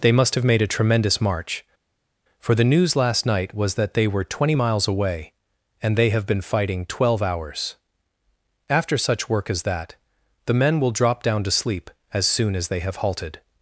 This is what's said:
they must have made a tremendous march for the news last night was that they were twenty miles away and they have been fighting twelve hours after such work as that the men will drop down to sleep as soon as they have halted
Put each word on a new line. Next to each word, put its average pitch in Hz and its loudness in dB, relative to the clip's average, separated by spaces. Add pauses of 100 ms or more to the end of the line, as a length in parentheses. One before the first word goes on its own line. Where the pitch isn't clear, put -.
they 117 4
must 123 4
have 127 0
made 117 4
a 104 0
tremendous 110 0
march 92 -4 (760)
for - 2
the 117 4
news 156 4
last 123 0
night 98 -2
was 104 -2
that 107 -2
they 110 2
were 98 0
twenty 151 0
miles 117 0
away 95 -4 (460)
and 107 0
they 117 4
have 107 0
been 101 0
fighting 98 -2
twelve 117 0
hours 85 -6 (920)
after 151 0
such - -2
work 107 0
as 92 -4
that 87 -6 (520)
the 117 0
men 147 2
will 127 0
drop 120 0
down 107 0
to 98 -4
sleep - -4 (240)
as 101 0
soon 104 0
as 87 -4
they 92 -2
have 92 -6
halted 92 -6 (220)